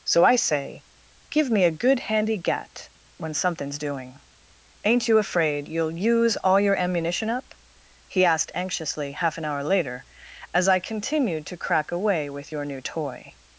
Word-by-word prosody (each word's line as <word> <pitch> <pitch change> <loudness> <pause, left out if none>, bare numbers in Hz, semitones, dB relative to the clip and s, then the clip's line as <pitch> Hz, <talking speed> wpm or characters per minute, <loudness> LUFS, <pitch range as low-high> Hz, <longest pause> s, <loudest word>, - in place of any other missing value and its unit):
So 170 - +5
I - - +7
say, 150 - -1 0.5
give 300 -3 +1
me 205 -4 +4
a 175 - +6
good 245 +11 +2
handy 215 -1 0
gat 180 - -4 0.3
when 160 -1 -6
something's 145 -5 -1
doing." 140 -3 -7 0.6
"Ain't 235 +2 +3
you 220 -1 +6
afraid 160 -8 0
you'll 160 0 -2
use 230 +4 +3
all 190 +1 +4
your 200 0 +3
ammunition 180 +3 -1
up?" 250 +3 -4 0.5
he 185 -1 +3
asked 165 -2 +2
anxiously 160 -5 -3
half 165 +2 -1
an 165 - -6
hour 145 -2 -3
later, 145 -7 -1 0.5
as 180 +1 +4
I 190 -1 +5
continued 215 - -2
to 180 - -8
crack 155 -2 -1
away 175 -5 0
with 140 +1 -10
your 150 -2 -5
new 140 -2 -7
toy. 140 0 -7
175 Hz, 170 wpm, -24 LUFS, 150-210 Hz, 0.6 s, I